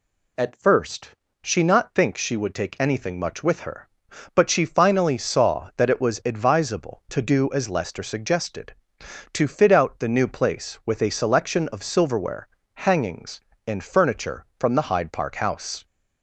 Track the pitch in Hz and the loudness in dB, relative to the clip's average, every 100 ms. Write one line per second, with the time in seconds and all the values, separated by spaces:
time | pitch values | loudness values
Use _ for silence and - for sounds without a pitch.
0 | _ _ _ - 123 _ 196 165 - - | _ _ _ -4 -4 _ 4 4 2 -14
1 | - _ _ _ - 185 165 202 - - | -16 _ _ _ -2 0 4 2 2 0
2 | 143 - - 113 101 - 98 - 135 131 | 0 -2 -4 -2 -4 -4 -8 -2 -2 0
3 | 98 90 85 - 156 170 - - - _ | -4 -4 -6 -2 -2 -2 -6 -14 -20 _
4 | _ - - - 170 - 156 - 190 190 | _ -20 0 2 2 0 0 4 4 4
5 | 170 123 - 135 110 76 - - 123 120 | 0 -2 -2 2 2 2 -6 0 0 2
6 | 123 107 123 110 123 160 139 98 - - | 0 -2 -6 0 2 2 0 -6 -10 -20
7 | - - 113 139 135 139 110 90 87 - | -6 -6 0 0 2 -2 -2 -4 -4 -10
8 | - 110 107 175 - - - - _ _ | -8 -8 -2 -2 -2 -12 -16 -20 _ _
9 | - - - - 151 - 208 185 131 - | -20 -20 -12 -2 -2 4 6 6 4 -2
10 | 117 123 127 - 117 - - - - 110 | -2 0 0 0 -2 -2 -10 -8 -6 0
11 | 107 - 113 131 - 185 160 104 - - | -2 0 2 2 2 -4 -4 -6 -2 0
12 | 160 117 87 - - _ _ - 190 175 | 2 0 -4 -8 -14 _ _ -2 0 2
13 | 104 62 - - _ _ - 101 - 190 | 0 -6 -16 -18 _ _ -6 -6 0 2
14 | 160 107 90 64 _ _ 123 127 - 90 | 2 0 -8 -10 _ _ 0 0 0 -2
15 | 85 - 71 - 104 - - - _ _ | -2 -6 -6 -4 -4 -4 -10 -14 _ _
16 | _ _ | _ _